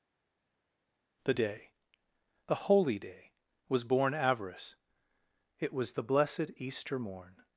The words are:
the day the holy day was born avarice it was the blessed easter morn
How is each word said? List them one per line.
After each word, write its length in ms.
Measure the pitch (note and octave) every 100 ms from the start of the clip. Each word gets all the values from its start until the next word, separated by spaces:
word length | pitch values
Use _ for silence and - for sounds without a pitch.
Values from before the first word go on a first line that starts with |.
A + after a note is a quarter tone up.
| _ _ _ _ _ _ _ _ _ _ _ _ -
the 80 |
day 400 | B2 G#2+ G#2 - _ _ _ _ _ _ _ -
the 80 |
holy 440 | D#3+ - G3+ D#3 G2+
day 340 | F#2 F2+ - _ _ _ _
was 140 | C3
born 300 | A#2 C3 C3+
avarice 640 | D3+ C3 B2 F#2+ F2 - - _ _ _ _ _ _ _ _
it 120 | D3+
was 220 | C#3 A#2
the 100 | -
blessed 480 | A2+ C3+ D3 - D#3
easter 420 | - C3 - - C3
morn 460 | A2 F#2 F#2 F#2 _